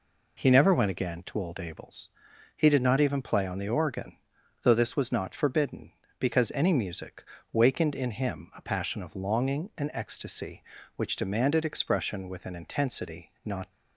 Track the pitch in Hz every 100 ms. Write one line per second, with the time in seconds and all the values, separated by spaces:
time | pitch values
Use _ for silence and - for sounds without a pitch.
0 | _ _ _ - 135 127 175 156 101 90
1 | 90 85 - 110 87 87 87 82 - -
2 | - _ - - - _ 156 143 127 135
3 | 147 143 - 107 95 92 101 127 156 -
4 | - _ _ _ _ _ 127 113 120 -
5 | 131 113 95 - 143 156 143 85 82 _
6 | _ _ 131 131 113 - 170 156 95 85
7 | - - - - _ 113 123 - 156 139
8 | 127 101 131 80 82 - - 98 90 107
9 | 90 92 95 113 135 139 185 - 147 -
10 | 110 - - - 85 - - - - -
11 | 110 - 95 104 135 160 156 - - 101
12 | - 98 92 90 92 87 80 - 139 -
13 | 85 82 - _ 110 95 90 _ _